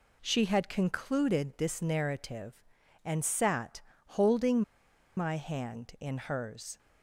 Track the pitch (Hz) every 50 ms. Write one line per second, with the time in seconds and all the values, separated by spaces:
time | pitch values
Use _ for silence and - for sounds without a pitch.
0 | _ _ _ _ - - - 240 220 180 208 208 - - - 208 190 180 - -
1 | - - 262 277 285 269 185 147 143 139 - - 156 165 - - 170 165 160 156
2 | 147 147 143 135 - - 123 113 101 117 - - _ - - _ _ _ _ _
3 | _ 165 156 156 151 - - - 233 208 170 120 113 - - - - - - _
4 | _ - - - 202 208 233 233 247 247 247 240 214 _ _ _ _ _ _ _
5 | _ _ _ 185 175 160 156 156 143 151 156 135 123 117 113 117 - - - -
6 | 151 143 135 131 - - 147 131 120 107 - 117 - - - _ _ _ _ _